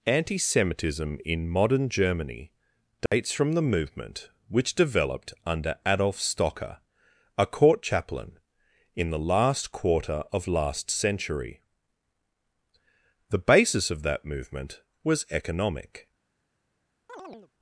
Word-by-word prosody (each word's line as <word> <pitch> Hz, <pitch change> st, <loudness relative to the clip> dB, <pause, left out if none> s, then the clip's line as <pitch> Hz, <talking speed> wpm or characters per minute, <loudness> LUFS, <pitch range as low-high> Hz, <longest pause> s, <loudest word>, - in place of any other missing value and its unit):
Anti 165 Hz, +6 st, +2 dB
Semitism 80 Hz, -, 0 dB
in 80 Hz, +1 st, -3 dB
modern 110 Hz, +10 st, +2 dB
Germany 90 Hz, -, -2 dB, 0.5 s
dates -, -, 0 dB
from 145 Hz, +2 st, +1 dB
the 170 Hz, -, +2 dB
movement 95 Hz, -, -3 dB, 0.2 s
which 125 Hz, +3 st, +1 dB
developed 165 Hz, -, +1 dB
under 80 Hz, -1 st, -3 dB
Adolf 100 Hz, 0 st, +2 dB
Stocker, -, -, -2 dB, 0.6 s
a -, -, +4 dB
court -, -, +5 dB
chaplain, -, -, -4 dB, 0.6 s
in 85 Hz, -1 st, -2 dB
the 80 Hz, -1 st, -3 dB
last 115 Hz, -, +1 dB
quarter 75 Hz, -2 st, -1 dB
of 100 Hz, -2 st, -3 dB
last 75 Hz, -6 st, -2 dB
century. 100 Hz, -3 st, -2 dB, 1.7 s
The 105 Hz, -, 0 dB
basis 105 Hz, -, +6 dB
of 75 Hz, -4 st, -6 dB
that 75 Hz, -2 st, -2 dB
movement 70 Hz, -1 st, -10 dB, 0.2 s
was 160 Hz, 0 st, +1 dB
economic. 470 Hz, 0 st, -5 dB
90 Hz, 105 wpm, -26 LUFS, 80-130 Hz, 1.7 s, basis